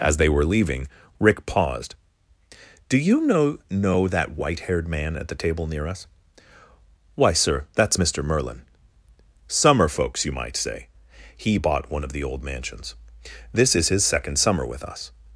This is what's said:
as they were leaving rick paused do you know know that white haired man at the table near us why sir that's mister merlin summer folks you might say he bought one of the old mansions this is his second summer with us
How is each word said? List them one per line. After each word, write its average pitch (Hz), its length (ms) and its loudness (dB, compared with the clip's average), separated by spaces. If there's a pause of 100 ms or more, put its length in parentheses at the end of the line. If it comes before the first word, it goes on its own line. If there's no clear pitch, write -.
as 73 160 2
they 78 100 4
were 73 180 4
leaving 78 420 0 (320)
rick 107 260 4
paused 65 480 -2 (960)
do 131 80 4
you 202 240 4
know 165 380 2 (100)
know 95 380 2
that 85 280 -2
white 76 260 -4
haired 85 260 -2
man 78 280 -4
at - 120 -10
the - 140 -8
table 82 260 -2
near 76 180 -4
us 90 220 -10 (1040)
why 120 200 4
sir 71 320 0 (100)
that's 110 240 2
mister 78 260 0
merlin 64 380 -4 (880)
summer 120 400 4
folks - 360 -4
you - 60 -4
might 62 240 -8
say - 320 -6 (500)
he 107 200 2
bought 76 340 0
one 73 140 -4
of 67 100 -10
the 71 100 -6
old 65 200 -6
mansions 67 500 -10 (580)
this 127 240 4
is 85 140 2
his 98 160 2
second 73 320 -2
summer 85 300 2
with 58 160 -10
us - 280 -14 (240)